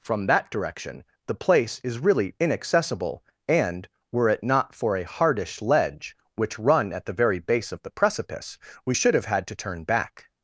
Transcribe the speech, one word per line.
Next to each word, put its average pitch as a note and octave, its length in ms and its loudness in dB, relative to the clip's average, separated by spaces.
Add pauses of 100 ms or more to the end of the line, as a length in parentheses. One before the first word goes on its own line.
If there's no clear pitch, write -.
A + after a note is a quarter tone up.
From G#2 240 -2
that C#3 240 2
direction D#2+ 540 -6 (240)
the A2+ 80 -2
place C#3 480 2
is A#2+ 160 -4
really C3 400 2
inaccessible, B2 840 0 (240)
and, F#2+ 400 0 (240)
were A#2+ 180 4
it G#2+ 140 2
not C3 300 2
for G#2+ 240 0
a F#2 60 -2
hardish A2 580 -2
ledge G#2 560 0 (180)
which A2 220 -2
run A2+ 340 2
at F2+ 140 -8
the G2+ 80 -6
very G2+ 260 2
base A#2 320 -2
of E2+ 120 -10
the - 80 -12
precipice, - 680 -2 (280)
we B2+ 100 0
should A#3 200 2
have A#2 120 0
had G2 220 0
to G#2 80 -10
turn E2+ 280 -10
back. - 460 -4 (140)